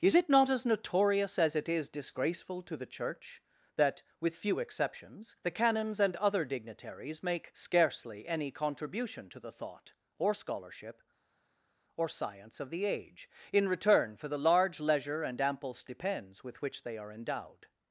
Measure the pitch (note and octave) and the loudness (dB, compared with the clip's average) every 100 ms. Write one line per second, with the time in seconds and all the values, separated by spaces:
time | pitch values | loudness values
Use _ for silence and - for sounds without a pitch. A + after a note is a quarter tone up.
0 | F3+ D#4+ F4 C#4 C4 B3+ B3 A3 - F#3 | 6 4 6 6 6 2 2 0 2 2
1 | G3+ G3 G3+ - D#3+ D3+ D3+ E3+ B2+ D3+ | 4 2 0 2 2 2 0 -2 -2 -6
2 | - - D3 F3 - F3+ F3 C#3+ B2 - | -8 -2 -2 -2 -6 -8 -6 -8 -8 -4
3 | B2 - - - _ _ _ - C#3+ - | -6 -6 -14 -18 _ _ _ 2 2 2
4 | _ _ E3 D#3+ G#3 D3+ A#2 - C#3 - | _ _ -2 0 0 0 -2 -2 -2 -2
5 | A#2 C#3+ A3 - F3 E3+ A#3 A3 A3 G#3 | -14 -14 -16 -6 -6 2 2 2 -2 2
6 | G3+ F3+ G3+ G3 C3+ C3 A2+ G#2 A#2+ F#2+ | 2 4 2 2 -2 -4 -6 -12 -12 -10
7 | B2 D#3+ F3+ F3 - - - F3 D#3 - | -10 -6 -4 -4 -6 -8 2 6 6 2
8 | A#2+ G#2+ A2 D#3+ C#3+ - D3+ C#3+ D3 F#3+ | -8 -10 -6 -4 -4 -2 -4 -2 -6 -4
9 | B3 - F#2+ B2 A#2 - G#2 E2+ - _ | -6 -6 -12 -12 -12 -8 -10 -10 -20 _
10 | _ _ F#3 G#3 - G#2+ F2+ - A2 - | _ _ 0 0 -4 -6 -6 -14 -14 -16
11 | _ _ _ _ _ _ _ _ _ - | _ _ _ _ _ _ _ _ _ -4
12 | E3 - A#2 G2+ G#2+ - C3+ E3 G3+ C#3+ | -4 -2 -6 -6 -16 -10 -6 -2 -2 -2
13 | - - - - - G3+ G3 F3+ G#3 F#3+ | -6 -18 -20 -20 0 2 2 2 6 6
14 | A2+ G#2+ D3 C#3+ D3+ F3 F#3 D#3+ D3+ D3 | 4 -6 -6 2 6 6 4 0 2 2
15 | C#3 D#3 D3 B2 C#3 C#3 C3+ B2 - B2 | 2 -4 -4 0 0 0 -8 -8 -10 -4
16 | F#3+ E3+ F#2+ F#2+ B2+ - C#3 - A#2+ A2 | -4 -4 -8 -12 -12 -6 -6 -6 -8 -8
17 | G#2 G#2+ A#2 C3+ E2 F2 - _ _ | -10 -8 -6 -6 -8 -18 -20 _ _